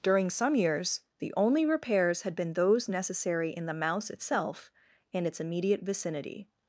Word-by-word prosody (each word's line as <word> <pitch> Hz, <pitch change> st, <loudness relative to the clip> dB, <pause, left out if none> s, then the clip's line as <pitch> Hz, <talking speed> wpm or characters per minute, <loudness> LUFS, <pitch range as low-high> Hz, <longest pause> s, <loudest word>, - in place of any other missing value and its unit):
During 190 Hz, -1 st, +3 dB
some 245 Hz, +9 st, +2 dB
years 175 Hz, -, +1 dB, 0.2 s
the -, -, -6 dB
only 255 Hz, +11 st, +4 dB
repairs 210 Hz, -, +2 dB
had 190 Hz, -4 st, -5 dB
been 165 Hz, -2 st, -4 dB
those 210 Hz, +6 st, +4 dB
necessary 180 Hz, -3 st, -1 dB
in 165 Hz, +1 st, -7 dB
the 160 Hz, -, -4 dB
mouse 165 Hz, +7 st, -1 dB
itself -, -, -3 dB, 0.4 s
and 180 Hz, -2 st, -1 dB
its 160 Hz, -, -4 dB
immediate 175 Hz, +5 st, 0 dB
vicinity. 195 Hz, 0 st, -5 dB
185 Hz, 160 wpm, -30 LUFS, 170-205 Hz, 0.4 s, only